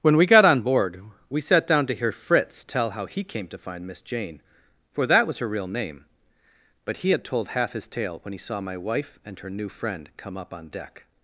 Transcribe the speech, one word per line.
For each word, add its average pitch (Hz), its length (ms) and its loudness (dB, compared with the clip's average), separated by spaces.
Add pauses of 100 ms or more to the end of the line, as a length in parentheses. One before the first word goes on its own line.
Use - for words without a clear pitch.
When 156 160 6
we 170 80 8
got 214 200 8
on 143 160 6
board 104 380 0 (300)
we 147 120 -4
sat 165 260 4
down 151 180 4
to 123 80 -4
hear 113 180 -2
Fritz - 520 0
tell 117 280 -2
how 101 140 -8
he 190 180 -8
came 104 260 -8
to 95 100 -12
find 90 260 -10
Miss 92 160 -12
Jane, 95 400 -8 (480)
for 139 160 -2
that 196 220 4
was 156 100 -6
her 120 100 -2
real 104 200 -4
name; 90 380 -8 (800)
but 110 120 -4
he 185 140 0
had 156 120 2
told 113 280 -4
half 123 240 -2
his 107 120 -6
tale 92 380 -6
when 101 80 -8
he 95 60 -8
saw 101 240 -6
my 92 160 -6
wife 113 480 -4
and 101 140 -12
her 95 100 -10
new 101 180 -6
friend 92 480 -8
come 95 220 -10
up 92 160 -10
on 82 160 -14
deck. - 360 -14 (180)